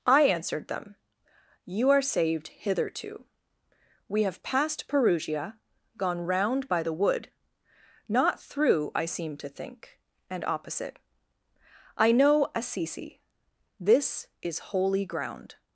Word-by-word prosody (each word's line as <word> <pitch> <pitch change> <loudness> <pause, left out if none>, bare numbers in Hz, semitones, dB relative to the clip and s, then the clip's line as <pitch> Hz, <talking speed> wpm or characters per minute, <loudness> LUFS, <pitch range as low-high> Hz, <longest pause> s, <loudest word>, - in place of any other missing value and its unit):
I 270 +4 +8
answered 170 - +1
them. 205 - -7 0.7
"You 220 +9 +1
are 280 0 +7
saved 160 - 0
hitherto. 195 -2 -4 0.8
"We 215 +2 +1
have 190 -4 -4
passed 300 +4 0
Perugia, 175 - +1 0.4
gone 180 -2 -1
round 205 +10 0
by 175 -6 +1
the 165 0 -2
wood, 190 +6 0 0.8
"Not - - +3
through, 265 - +1
I - - +1
seem 165 -3 -5
to 140 - -8
think, 250 - -13 0.3
and - - -6
opposite - - -4 1.0
"I 225 +1 +6
know 285 +4 +5
Assisi; 200 -9 -5 0.6
this 225 +9 +3
is 170 -2 -4
holy 195 0 0
ground." 190 - -7
195 Hz, 120 wpm, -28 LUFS, 170-260 Hz, 1.0 s, I